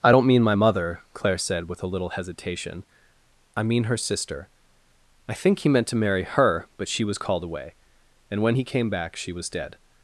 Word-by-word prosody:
I 120 - +9
don't 130 +1 +8
mean 125 -2 +7
my 105 -2 +4
mother," 100 -5 +2
Claire - - 0
said 85 0 -2
with 90 +1 -10
a - - -3
little 90 -2 -4
hesitation," 90 -1 -8 0.7
I 105 - -1
mean 115 +1 +2
her 120 +1 0
sister. 110 - -3 0.8
I - - -6
think 190 0 +2
he 155 - +3
meant 125 -5 +4
to - - -3
marry 100 -4 +2
her, - - +3
but - - -6
she 115 - 0
was 105 -2 -2
called 90 - -2
away 85 -1 -9 0.6
and 100 +1 -2
when 115 +2 +3
he 130 - +1
came 125 -3 -1
back 85 -5 -5
she 90 - -7
was 85 -1 -6
dead. - - -8
105 Hz, 210 wpm, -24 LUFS, 90-120 Hz, 0.8 s, I